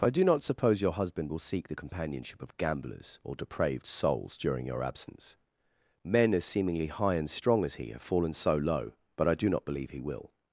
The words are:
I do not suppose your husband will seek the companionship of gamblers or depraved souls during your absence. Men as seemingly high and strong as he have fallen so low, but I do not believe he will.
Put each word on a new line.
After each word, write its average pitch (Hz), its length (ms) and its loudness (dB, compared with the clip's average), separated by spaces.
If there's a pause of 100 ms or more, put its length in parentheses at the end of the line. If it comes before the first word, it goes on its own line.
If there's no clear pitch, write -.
I 120 60 6
do 156 140 2
not 170 180 6
suppose 110 400 2
your 92 120 2
husband 85 380 -2
will 80 140 -4
seek - 240 -4
the - 80 -6
companionship 76 680 -8
of - 160 -16
gamblers 67 680 -4
or 69 100 -6
depraved 69 500 -2
souls 57 520 0
during 65 280 0
your 64 160 -4
absence. - 540 -8 (720)
Men 113 280 6
as 87 120 2
seemingly 85 420 0
high 95 280 0
and 78 140 0
strong 113 360 2
as 71 100 -4
he 58 140 -8
have 57 120 -12
fallen 85 320 0
so 78 220 2
low, 73 380 0 (240)
but 80 100 2
I 82 80 4
do 101 140 0
not 90 160 0
believe 71 260 -6
he 67 80 -10
will. 64 320 -8 (220)